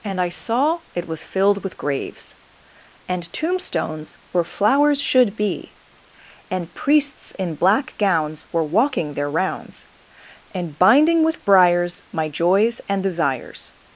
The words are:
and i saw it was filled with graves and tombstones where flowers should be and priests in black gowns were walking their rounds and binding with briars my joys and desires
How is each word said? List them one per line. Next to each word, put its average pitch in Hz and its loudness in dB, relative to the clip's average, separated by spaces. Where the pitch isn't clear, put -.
and 190 -4
i 180 0
saw 277 0
it 175 -4
was 160 -6
filled 190 2
with 190 -6
graves 127 -4
and 180 -6
tombstones 165 -4
where 175 0
flowers 277 2
should 247 2
be 202 -4
and 175 -4
priests - 0
in 175 -2
black 208 2
gowns 160 -2
were 165 0
walking 165 0
their 143 -2
rounds 156 -4
and 175 -6
binding 311 4
with 311 -2
briars 175 4
my 156 -4
joys 196 0
and 196 -2
desires 156 -2